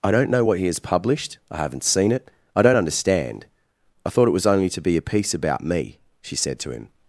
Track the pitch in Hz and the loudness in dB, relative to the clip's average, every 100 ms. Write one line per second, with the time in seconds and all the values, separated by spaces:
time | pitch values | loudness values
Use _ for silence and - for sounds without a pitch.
0 | 98 110 135 123 110 92 92 80 - 90 | 2 2 2 2 2 2 0 -2 -2 -2
1 | 107 151 - - _ 80 76 67 - 95 | 0 -2 -4 -16 _ -6 -6 -4 -2 2
2 | 101 127 - _ _ - 120 127 82 - | 2 0 -4 _ _ 2 4 4 0 -2
3 | - 92 62 52 - _ _ _ _ _ | 0 0 -2 -10 -16 _ _ _ _ _
4 | - - 120 90 101 98 92 - 90 82 | -2 2 4 4 2 2 2 -2 0 0
5 | - 104 101 82 78 65 80 87 58 - | 0 -2 -2 -4 -2 -2 -2 -2 -4 -12
6 | _ _ - - - 64 73 58 53 _ | _ _ -10 -6 -6 -6 -10 -10 -14 _